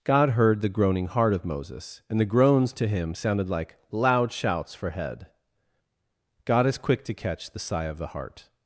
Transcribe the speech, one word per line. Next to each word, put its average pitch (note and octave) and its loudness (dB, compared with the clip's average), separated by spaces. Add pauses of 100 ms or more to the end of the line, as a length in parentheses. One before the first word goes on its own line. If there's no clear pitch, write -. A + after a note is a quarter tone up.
God C#3 4
heard A2 4
the G#2 0
groaning F#2+ 2
heart A2 2
of F2+ -4
Moses C#2+ -8
and G#2+ 0
the A2 4
groans B2+ 4
to A2+ -2
Him F2 -2
sounded G2+ -2
like E2 -6 (140)
loud B2 2
shouts F2 -4
for - -8
head. D2 -8 (1160)
God A#2+ 2
is C3+ 0
quick - 0
to A2+ -4
catch - -6
the - -12
sigh E2 -4
of D#2 -8
the D#2 -6
heart. - -12 (160)